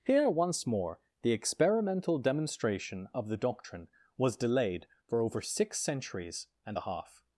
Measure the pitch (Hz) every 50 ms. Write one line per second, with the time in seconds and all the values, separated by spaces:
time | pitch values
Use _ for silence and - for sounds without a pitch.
0 | _ - 262 285 294 254 165 156 170 180 165 - - 131 113 101 90 85 85 _
1 | _ _ _ _ - 117 117 107 - - - - 151 185 214 226 214 196 190 185
2 | - - 170 143 120 135 131 151 156 151 - - - 113 101 92 - - - 92
3 | 92 - - 131 110 107 110 101 - 123 117 - - - - 90 82 _ _ _
4 | _ _ _ - 127 131 107 - 123 117 120 135 123 98 90 87 - _ _ _
5 | _ _ 117 117 113 113 - 110 - - - - 214 214 - - - - 147 135
6 | 127 - - 95 85 85 85 - - _ _ _ _ 107 104 101 - 104 90 82
7 | - - - - _ _ _